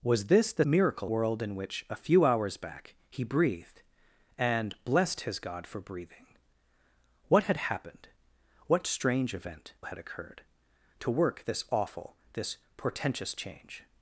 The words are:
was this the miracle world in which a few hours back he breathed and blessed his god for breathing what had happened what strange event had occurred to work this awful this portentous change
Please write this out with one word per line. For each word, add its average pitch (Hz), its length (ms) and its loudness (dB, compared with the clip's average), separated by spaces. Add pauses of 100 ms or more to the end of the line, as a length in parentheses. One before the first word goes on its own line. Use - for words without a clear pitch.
was 117 220 4
this 202 260 6
the 156 140 4
miracle 156 460 2
world 113 380 0
in 101 120 -4
which 98 340 -6
a 107 60 -6
few 170 300 6
hours 110 320 2
back - 380 -14 (160)
he 127 120 -6
breathed 123 600 -2 (560)
and 113 440 0
blessed 160 380 2
his - 180 -6
god 87 280 -8
for 101 140 -10
breathing 90 440 -12 (1000)
what 202 160 6
had 170 140 0
happened - 520 -8 (580)
what 175 200 2
strange 127 480 0
event 85 500 -12
had 90 140 -10
occurred - 440 -14 (580)
to 120 120 -2
work 147 320 0
this - 260 -4
awful 98 460 -4 (160)
this - 260 -8 (200)
portentous - 560 -4
change - 500 -14 (180)